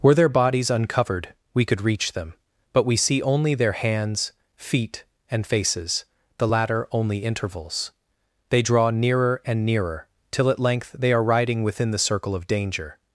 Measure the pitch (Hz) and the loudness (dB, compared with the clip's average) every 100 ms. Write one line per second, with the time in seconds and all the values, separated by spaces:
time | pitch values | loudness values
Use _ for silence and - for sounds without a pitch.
0 | 135 151 160 131 127 127 120 117 113 - | 6 6 4 4 2 2 0 0 0 0
1 | 120 92 85 _ _ 123 117 98 110 107 | 0 -4 -6 _ _ -2 0 2 0 0
2 | - - 82 - _ _ _ 131 120 117 | -4 -6 -12 -16 _ _ _ 0 2 0
3 | - 135 131 143 151 135 113 - 113 110 | 0 0 0 0 0 2 0 0 -2 -2
4 | 107 104 - _ _ _ - 139 113 - | -2 -4 -8 _ _ _ -4 -2 -2 -10
5 | _ _ _ 113 101 113 92 90 85 - | _ _ _ -6 0 -2 0 -4 -6 -8
6 | - _ _ - 113 113 110 113 120 117 | -8 _ _ -4 0 0 0 -2 -2 -2
7 | 110 101 113 110 104 87 80 - - _ | -2 -2 -4 -4 -6 -8 -10 -10 -10 _
8 | _ _ _ _ _ 123 113 120 113 113 | _ _ _ _ _ 0 4 4 4 2
9 | 120 127 123 127 - 113 110 113 87 80 | 2 2 0 -2 -2 -2 0 0 -2 -6
10 | - _ _ - 131 127 123 123 - - | -14 _ _ 0 0 2 0 0 -6 -2
11 | 127 120 113 117 120 113 107 - 117 107 | 2 2 4 2 2 0 -2 -2 -2 -2
12 | - 101 101 95 87 104 98 - 78 - | -2 -2 -2 -6 -2 -2 -2 -6 -10 -16
13 | _ | _